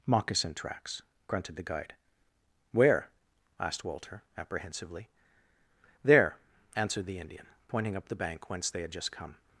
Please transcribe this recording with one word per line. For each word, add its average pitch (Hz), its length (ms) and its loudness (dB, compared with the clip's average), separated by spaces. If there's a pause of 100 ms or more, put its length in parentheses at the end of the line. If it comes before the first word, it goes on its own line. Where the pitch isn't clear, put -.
"Moccasin 104 480 2
tracks," - 480 -10 (260)
grunted 87 280 -4
the 87 80 -10
guide. 78 300 -8 (760)
"Where?" 120 380 6 (500)
asked 85 240 -4
Walter, 90 400 -8 (140)
apprehensively. 85 720 -8 (960)
"There," 131 340 8 (380)
answered 104 300 -2
the 95 140 -8
Indian, - 280 -14 (200)
pointing 110 280 -2
up 95 140 -8
the 117 60 -4
bank 85 340 -6
whence 92 200 -4
they 90 120 -6
had 82 100 -6
just 82 200 -6
come. 76 260 -14 (240)